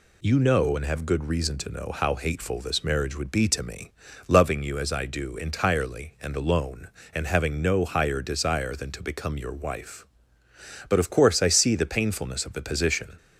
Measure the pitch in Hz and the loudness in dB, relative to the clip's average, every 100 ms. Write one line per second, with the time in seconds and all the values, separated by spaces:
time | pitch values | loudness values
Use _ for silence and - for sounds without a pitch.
0 | _ _ 101 135 131 123 71 71 71 78 | _ _ 2 4 6 4 4 0 -2 -2
1 | 80 85 73 82 80 69 - 69 71 71 | 0 0 2 -2 -2 -4 -6 -8 -8 -2
2 | 73 69 80 - - 60 64 - 76 73 | -2 0 -2 -4 -6 -6 -4 -2 0 0
3 | 69 69 71 104 107 - 60 50 - _ | 0 -4 -2 2 2 2 -2 -12 -16 _
4 | - - - 90 85 73 69 69 73 71 | -20 -20 6 6 8 2 -2 -4 -2 -4
5 | 67 69 67 60 80 - 98 82 64 58 | -4 -6 -8 -6 -6 0 2 2 -2 -8
6 | - _ 73 67 73 85 65 62 - - | -14 _ -8 -4 2 2 0 -10 -18 -20
7 | - 80 71 85 80 73 85 98 87 82 | -8 -6 0 0 0 0 0 2 0 0
8 | 76 67 64 71 80 80 64 67 67 - | 0 -2 -4 -2 0 -2 -4 -8 -10 -8
9 | - - 80 71 62 69 73 60 - - | -10 -6 -6 -6 -6 -8 -8 -8 -10 -18
10 | - _ _ _ _ - - - - 95 | -20 _ _ _ _ -20 -18 -18 2 2
11 | 87 - 127 - 90 - 123 110 - - | 4 6 6 6 4 4 4 2 0 0
12 | 110 95 65 65 - 78 69 71 82 - | 0 -2 -6 -6 -6 -8 -6 0 0 0
13 | - - _ | -6 -18 _